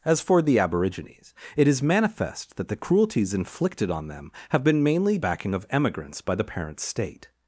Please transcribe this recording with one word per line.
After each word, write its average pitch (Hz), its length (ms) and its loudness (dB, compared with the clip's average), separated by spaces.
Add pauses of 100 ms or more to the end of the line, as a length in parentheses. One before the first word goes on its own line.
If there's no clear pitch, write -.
As 160 160 2
for 180 220 4
the 147 160 4
aborigines, 87 760 -2 (200)
it 143 120 6
is 135 160 2
manifest 196 720 0
that - 140 -6
the 107 120 -6
cruelties 170 540 2
inflicted 101 560 -2
on 78 160 -4
them 71 240 -14 (180)
have 143 140 0
been 151 180 4
mainly 180 380 2
backing 95 340 -2
of 95 160 -4
emigrants 87 500 -2
by 92 140 -2
the 104 100 -2
parent 78 360 -8
state. - 480 -8 (200)